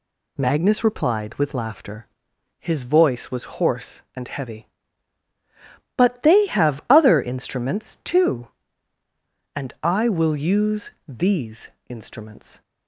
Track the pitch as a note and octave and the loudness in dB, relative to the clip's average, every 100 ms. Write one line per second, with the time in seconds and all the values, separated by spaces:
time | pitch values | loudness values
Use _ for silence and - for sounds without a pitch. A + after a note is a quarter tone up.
0 | _ _ _ - B2 D3 F3+ G#3 A3 - | _ _ _ -4 -2 2 2 2 -2 0
1 | C#3 A2 G#2+ - C#3+ B2+ A2+ G#2+ - G#2+ | -2 -2 -6 -4 -4 -2 -6 -8 -12 -12
2 | - _ _ _ _ _ - D#3 B2 D3+ | -14 _ _ _ _ _ -4 -4 2 4
3 | D#3 B2 - B2+ - - F3 A2+ - - | 4 2 -6 -8 -8 -2 -2 -2 -8 -18
4 | _ - B2 - A#2+ A2 _ _ _ _ | _ -12 -10 -8 -8 -10 _ _ _ _
5 | _ _ _ _ _ _ - - _ - | _ _ _ _ _ _ -20 -20 _ 2
6 | B3 - D4 G4+ G4+ G#3+ D#3 C#3 - D4+ | 2 4 4 4 4 2 2 0 4 6
7 | D#4 D#3 - B2+ - B2+ B2 G3 - - | 6 4 0 -6 -4 -4 -2 -4 -6 -12
8 | - F4+ F4+ A#2+ - _ _ _ _ _ | 0 2 2 -2 -10 _ _ _ _ _
9 | _ _ _ _ _ - C3 - E3 F#3+ | _ _ _ _ _ -8 -8 -4 -2 0
10 | A#3 E3+ D#3+ D3 D#3 G3+ G#3+ G#3+ - _ | 0 2 0 0 0 2 0 -2 -8 _
11 | - A#2 F#3+ F#3 A2+ A2 - _ _ A#2+ | -16 -2 0 0 -4 -10 -20 _ _ -12
12 | - - G#2+ G#2 - - _ _ | -10 -12 -12 -14 -18 -20 _ _